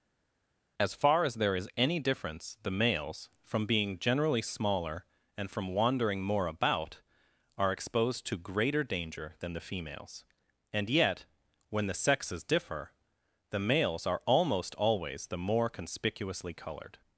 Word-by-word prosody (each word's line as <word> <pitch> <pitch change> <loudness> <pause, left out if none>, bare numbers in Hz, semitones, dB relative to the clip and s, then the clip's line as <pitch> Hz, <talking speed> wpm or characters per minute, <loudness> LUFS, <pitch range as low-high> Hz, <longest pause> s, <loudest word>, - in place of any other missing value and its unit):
As - - +2
far 155 +4 +5
as 125 - 0
there 100 -4 +2
is 95 +3 -3
any 150 +8 +3
difference, 130 - -3
the - - -2
males, 110 +4 +1
from 110 -1 -2
being 105 -4 +1
generally 125 - +3
smaller 95 -8 -2 0.3
and 100 -1 -4
from 95 0 -5
wandering 110 0 +2
more 100 -2 +1
about, 80 0 0 0.6
are 95 -1 +2
exposed 115 +5 -1
to 115 - -2
greater 105 - +1
danger 85 - -5
than 85 -1 -6
the 85 - -6
females; 85 -7 -9 0.5
and 105 +1 -1
yet, 160 +4 +4 0.4
when 105 -1 0
the 95 - -2
sexes - - +1
differ, - - -1 0.6
the 105 - -2
males 115 - +2
are - - 0
almost - - +3
always 105 -4 0
the 90 - -5
more 115 +6 +1
conspicuously 95 -1 -5
coloured. - - -11
105 Hz, 145 wpm, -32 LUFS, 95-120 Hz, 0.6 s, far